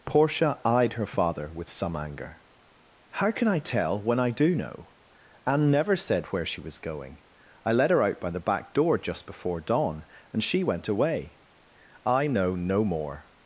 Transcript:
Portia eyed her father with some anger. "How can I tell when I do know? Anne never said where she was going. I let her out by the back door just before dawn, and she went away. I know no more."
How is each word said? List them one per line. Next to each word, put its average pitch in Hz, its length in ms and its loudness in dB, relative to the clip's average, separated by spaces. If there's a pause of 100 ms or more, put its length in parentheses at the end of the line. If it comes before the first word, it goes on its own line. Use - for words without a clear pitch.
Portia 151 600 2
eyed 120 280 4
her 113 120 -2
father 85 460 -2
with 82 180 -8
some 85 260 -4
anger. 76 480 -10 (680)
"How 202 200 0
can 226 160 0
I 190 120 2
tell 101 420 0
when 117 180 2
I 123 120 2
do 160 240 2
know? - 380 -8 (520)
Anne 143 260 4
never 160 240 4
said 92 320 0
where 87 180 -2
she - 160 -6
was 78 160 -10
going. 71 480 -10 (400)
I 113 80 2
let 135 180 4
her 165 100 4
out 101 180 2
by 90 100 -4
the 85 100 -4
back 95 340 -2
door 151 240 2
just - 280 -6
before 87 360 -6
dawn, 98 440 -2 (280)
and 107 100 0
she 185 200 0
went 98 240 -2
away. 110 520 -2 (680)
I 131 220 2
know 95 280 2
no 92 280 2
more." 78 480 -4 (140)